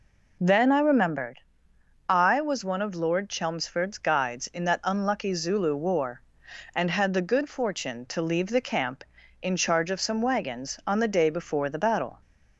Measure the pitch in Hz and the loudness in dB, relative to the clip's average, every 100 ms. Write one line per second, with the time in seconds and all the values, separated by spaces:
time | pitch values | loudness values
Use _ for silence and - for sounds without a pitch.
0 | _ _ _ _ 180 196 254 277 302 269 | _ _ _ _ 4 6 6 4 4 4
1 | 175 143 120 - _ _ _ _ _ _ | 2 0 -8 -12 _ _ _ _ _ _
2 | - 185 180 254 302 262 190 185 208 175 | 0 4 6 4 0 -2 -2 -4 -4 -2
3 | 165 175 202 - 165 165 - 170 190 - | 0 0 -2 -4 -4 -4 -4 -4 -4 -2
4 | 170 151 127 123 - 175 175 170 185 196 | 0 2 0 -4 -10 -4 0 0 0 0
5 | 196 202 202 180 165 208 165 143 170 175 | 0 -2 -2 -4 -2 0 0 0 0 0
6 | 131 123 _ _ - - - - 175 180 | -2 -8 _ _ -20 -20 -8 -2 -2 0
7 | 196 185 175 254 294 - 233 170 135 117 | 0 0 2 0 0 -4 -4 -4 -8 -10
8 | 123 - 165 170 185 240 - 180 127 135 | -8 -4 -2 -2 0 -2 -2 -2 -2 -6
9 | - - - _ 185 180 - 165 165 190 | -18 -20 -20 _ -4 -2 2 0 0 -4
10 | - 220 240 254 143 120 135 - - 208 | -4 -2 0 -2 -4 -8 -10 -8 -2 0
11 | 233 196 156 160 - 147 143 151 220 208 | 0 2 2 0 -2 -2 -2 0 0 0
12 | 123 - _ _ _ | -4 -8 _ _ _